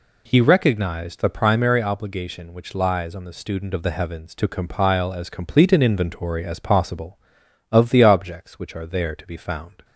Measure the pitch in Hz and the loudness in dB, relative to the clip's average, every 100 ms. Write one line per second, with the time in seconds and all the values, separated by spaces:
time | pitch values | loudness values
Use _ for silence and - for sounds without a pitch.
0 | _ _ _ 127 120 185 156 104 95 82 | _ _ _ 4 6 4 2 0 -4 -4
1 | 85 - 104 - 110 113 123 123 104 101 | -10 -4 -4 0 2 2 2 0 0 -4
2 | 104 95 90 - 85 87 - 95 92 90 | -6 -8 -8 -10 -14 -14 -10 -2 0 0
3 | 85 95 90 - - 98 98 87 85 78 | -4 -10 -14 -12 -6 -6 -4 -4 -2 -2
4 | 85 82 82 - 101 - 87 - 95 92 | -4 -6 -14 -4 -4 -4 -6 0 2 2
5 | 90 90 87 - 90 - 180 170 123 98 | -2 -6 -10 -10 0 4 6 6 4 2
6 | 85 - 85 82 90 82 - 101 98 85 | -2 -4 -6 -4 -6 -10 2 2 2 -8
7 | 85 _ _ _ _ _ _ 113 113 123 | -12 _ _ _ _ _ _ 2 4 6
8 | 113 95 92 87 - - 87 82 82 90 | 6 6 0 -14 -18 -14 -12 -10 -6 -4
9 | 82 76 - 82 - 78 76 _ _ | -4 -6 -12 -12 -8 -8 -10 _ _